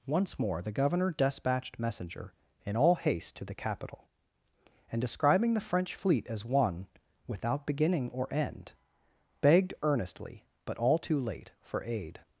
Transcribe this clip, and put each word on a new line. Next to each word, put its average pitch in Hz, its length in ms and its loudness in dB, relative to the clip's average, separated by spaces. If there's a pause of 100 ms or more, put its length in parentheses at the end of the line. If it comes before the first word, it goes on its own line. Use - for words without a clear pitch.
Once 175 320 0
more 92 220 0
the 107 100 -4
Governor 165 400 0
despatched 135 640 0
messenger 92 560 -6 (300)
in 104 120 -4
all 156 200 6
haste - 400 -2
to 98 100 -8
the 95 80 -8
capital, - 540 -6 (840)
and 117 100 0
describing 180 520 2
the 214 80 -2
French 180 340 -2
fleet 156 320 2
as 107 180 -4
one 107 420 2 (400)
"without 120 400 -2
beginning 147 440 0
or 127 220 -4
end," 131 400 -4 (680)
begged 180 320 6 (100)
earnestly, 104 600 -2 (200)
but - 120 -4
all 131 200 2
too 156 220 0
late, 107 320 -6 (100)
for - 220 -6
aid. 95 380 -6 (180)